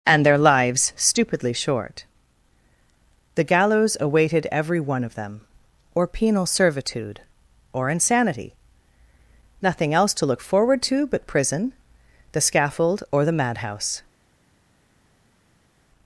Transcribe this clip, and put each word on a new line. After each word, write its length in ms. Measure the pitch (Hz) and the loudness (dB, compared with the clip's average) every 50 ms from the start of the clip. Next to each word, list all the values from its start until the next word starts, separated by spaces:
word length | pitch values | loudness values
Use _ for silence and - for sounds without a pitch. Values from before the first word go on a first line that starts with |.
| _ | _
And 200 | 160 160 151 143 | 4 4 6 6
their 120 | 147 143 | 4 4
lives 560 | 143 151 156 139 131 123 123 123 131 - - - | 6 6 6 6 6 2 0 0 -2 -4 -4 -4
stupidly 580 | - - - - 240 226 - - 147 - 123 120 | -2 -2 0 2 0 0 0 -2 -4 -4 -4 -4
short 520 | - - - 139 117 92 - - - - _ _ _ _ _ _ _ _ _ _ _ _ _ _ _ _ _ _ _ _ _ _ _ _ _ _ | -2 -2 -2 -2 -2 -4 -8 -14 -20 -20 _ _ _ _ _ _ _ _ _ _ _ _ _ _ _ _ _ _ _ _ _ _ _ _ _ _
the 80 | - 156 | -2 0
gallows 520 | - 180 175 196 208 214 214 220 214 - - | 2 2 2 4 4 4 2 2 0 0 -2
awaited 440 | 147 147 143 160 160 151 165 160 147 - | -2 2 2 2 2 2 0 -2 -2 -2
every 300 | - 151 156 156 175 170 | -4 -4 -2 -2 -2 -2
one 240 | 147 135 135 127 120 | -2 -2 -4 -4 -4
of 100 | 113 - | -6 -8
them, 280 | 113 107 101 104 107 _ _ _ _ _ _ _ _ _ _ _ | -10 -10 -10 -12 -18 _ _ _ _ _ _ _ _ _ _ _
or 140 | 170 175 | -2 -2
penal 400 | 170 - - 226 220 214 196 180 | -2 -2 -2 0 0 2 0 0
servitude, 720 | 175 - - 190 175 143 139 - - - 120 107 104 104 - - _ _ _ _ _ _ _ _ _ - | -2 0 2 2 2 2 -2 -8 -8 -10 -8 -10 -10 -14 -16 -20 _ _ _ _ _ _ _ _ _ -6
or 160 | 131 127 135 | -4 -2 -2
insanity 680 | 156 170 - - 240 240 240 202 135 113 - - _ _ _ _ _ _ _ _ _ _ _ _ _ _ _ _ _ _ _ _ _ _ | -2 -2 0 2 2 2 2 0 -2 -6 -12 -14 _ _ _ _ _ _ _ _ _ _ _ _ _ _ _ _ _ _ _ _ _ _
nothing 320 | - 185 165 - 165 147 151 | -2 -2 0 0 -2 0 2
else 200 | 170 202 208 - | 2 2 2 0
to 100 | - 151 | -2 0
look 160 | 139 120 - | 0 -2 -2
forward 400 | - - - 196 220 247 269 254 - | -2 0 2 2 4 4 2 0 0
to 220 | - 262 277 294 | -2 -2 -2 0
but 220 | 262 - - - | -2 -4 -6 -6
prison, 460 | - - 151 135 - 135 156 214 262 - _ _ _ _ _ _ _ _ _ _ - | -2 -2 0 0 0 -2 -2 -4 -6 -8 _ _ _ _ _ _ _ _ _ _ -8
the 100 | - 156 | -4 -2
scaffold, 640 | - - - 151 143 143 - - 165 170 190 208 - _ | -2 0 2 0 0 0 0 0 0 0 0 -2 -6 _
or 140 | - 143 147 | 0 0 0
the 80 | 160 165 | 0 0
madhouse. 680 | 156 131 123 117 - - 107 104 104 - - - - _ _ _ _ _ _ _ _ _ _ _ _ _ _ _ _ _ _ _ _ _ _ _ _ _ _ _ _ _ _ _ _ _ _ _ _ _ _ _ _ _ | 0 -2 -2 -4 -6 -8 -10 -8 -8 -8 -8 -8 -10 _ _ _ _ _ _ _ _ _ _ _ _ _ _ _ _ _ _ _ _ _ _ _ _ _ _ _ _ _ _ _ _ _ _ _ _ _ _ _ _ _